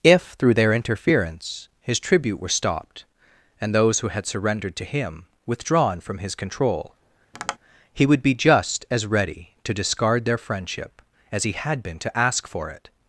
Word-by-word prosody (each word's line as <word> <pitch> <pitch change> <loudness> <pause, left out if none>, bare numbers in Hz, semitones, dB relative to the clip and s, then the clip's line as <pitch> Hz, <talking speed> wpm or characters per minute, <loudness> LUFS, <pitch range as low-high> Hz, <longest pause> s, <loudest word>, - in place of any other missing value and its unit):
If 175 +2 +8
through 120 -3 +4
their 110 -1 +5
interference 105 -7 0
his 120 -3 0
tribute 125 - +2
were - - -7
stopped - - -1 0.5
and 105 +1 -2
those 110 +1 +5
who 115 - -3
had 105 -1 -5
surrendered 105 -2 -3
to - - -5
him 90 - -5 0.2
withdrawn 120 - +1
from 95 - -8
his 95 0 -6
control, 95 -1 -3 1.0
he 140 - +3
would 145 -2 +5
be 135 0 +4
just 155 +6 +4
as 115 -3 0
ready 100 -5 -2
to - - -3
discard 115 +1 +1
their 115 0 +2
friendship 95 -5 -7 0.3
as - - -1
he 105 - -1
had 145 -2 -4
been 80 -4 -10
to - - -5
ask - - +2
for - - -7
it. - - -16
110 Hz, 170 wpm, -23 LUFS, 100-125 Hz, 1.0 s, If